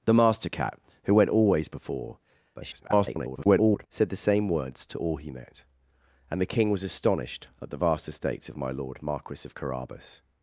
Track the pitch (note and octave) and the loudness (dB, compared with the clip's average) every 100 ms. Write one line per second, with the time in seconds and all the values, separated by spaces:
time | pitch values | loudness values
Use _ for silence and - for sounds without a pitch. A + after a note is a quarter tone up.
0 | - A2+ A2+ G#2+ - - C2+ - _ _ | 4 6 4 2 -4 -4 -6 -6 _ _
1 | - G#2 G2+ A2 G#2+ D#2+ D#2 C2+ - C2+ | 2 4 6 4 4 2 0 -8 -8 -8
2 | A1+ A1+ _ _ _ - - - - G#2 | -8 -14 _ _ _ -16 -16 -16 2 2
3 | G2 - B1+ C2 E2+ G2 A2 G2+ - - | 2 -4 -8 0 4 6 6 2 -4 -2
4 | G#2 F#2+ - G#2 G2+ E2 C2+ C2+ - - | -2 0 2 2 2 -2 -2 -10 -12 -6
5 | E2 D2+ D2 B1+ A#1 - _ _ _ _ | -4 -4 -8 -12 -16 -20 _ _ _ _
6 | _ _ _ F2 F#2 A#2 G#2+ G2 F#2 - | _ _ _ -2 0 2 2 2 -2 0
7 | A2+ F2 B1 - - _ D2 C#2+ E2+ D#2 | 0 0 -4 -12 -16 _ -12 -2 0 0
8 | - - C#2+ A1+ - C2 C2 C2 C2 C2 | -4 -4 -4 -4 -10 -6 -6 -4 -8 -8
9 | D2 C#2+ - F2 C#2 - C#2 B1+ B1+ G#1+ | -6 -6 -8 -12 -12 -8 -6 -6 -8 -14
10 | - - _ _ | -18 -20 _ _